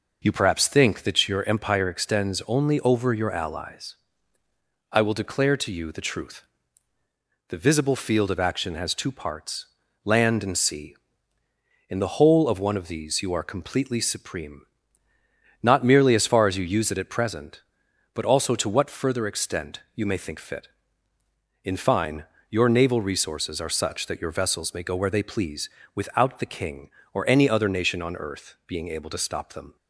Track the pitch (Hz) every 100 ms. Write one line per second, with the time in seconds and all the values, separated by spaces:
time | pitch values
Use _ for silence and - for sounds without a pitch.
0 | _ _ 107 - 95 82 - 143 127 -
1 | 110 - - 98 98 107 - 101 92 87
2 | - 107 98 92 - 123 147 147 123 120
3 | 127 110 107 90 78 76 73 - - -
4 | _ _ _ _ _ _ _ _ _ 107
5 | 107 110 104 - 139 139 - 87 80 -
6 | - - 73 - _ _ _ _ _ _
7 | _ _ _ _ _ 85 131 151 139 131
8 | - 110 98 92 90 - 98 80 85 -
9 | 139 - 82 78 - - - _ _ _
10 | 101 113 117 113 98 87 - 78 76 _
11 | _ _ _ _ _ _ _ _ _ 95
12 | 95 - 151 165 143 95 101 104 85 82
13 | 78 - 95 87 - 92 - 131 135 117
14 | - 101 - 90 73 71 _ _ _ _
15 | _ _ _ _ _ _ 117 135 120 139
16 | 135 110 - 120 104 95 87 104 104 95
17 | 92 - 117 85 76 - _ _ _ _
18 | _ - 107 135 - 117 107 110 143 -
19 | 135 127 107 - - 87 73 - _ -
20 | 104 95 - 78 - - - _ _ _
21 | _ _ _ _ _ _ 101 95 - 113
22 | 80 78 - _ _ 107 120 117 131 123
23 | 98 92 - 76 - 78 82 - 85 -
24 | - 85 85 87 92 - 82 87 87 90
25 | 98 104 - - 85 73 - _ - -
26 | - - 131 - - - 87 69 73 _
27 | _ 101 104 131 139 110 104 92 87 90
28 | 85 87 76 69 - _ _ 87 85 78
29 | 78 90 - - - - 73 _